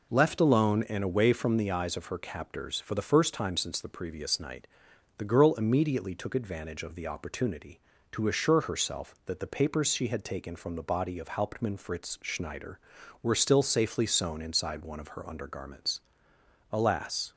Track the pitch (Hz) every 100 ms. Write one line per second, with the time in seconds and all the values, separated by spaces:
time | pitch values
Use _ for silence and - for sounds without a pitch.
0 | _ 117 156 - - 113 110 104 113 107
1 | 98 95 113 120 127 113 104 90 87 -
2 | - 90 - 87 80 71 67 - - 101
3 | - 147 160 - 101 87 87 - - -
4 | 85 78 71 - 71 64 - _ - -
5 | _ - 104 123 151 131 110 131 156 127
6 | 95 87 - 131 104 82 78 78 78 85
7 | 80 76 - - 123 76 - - _ _
8 | _ - 107 - - 160 - - - 71
9 | - _ - 92 - - 147 156 143 -
10 | 131 120 - 95 - 85 - 82 76 87
11 | 92 90 - - 104 - 110 98 - -
12 | - - - - 85 73 - - _ -
13 | - - 117 110 - 139 135 120 110 -
14 | 90 - 87 78 80 82 80 76 78 78
15 | 76 - 82 80 69 69 67 67 - -
16 | _ _ _ _ _ _ _ 107 113 85
17 | - - -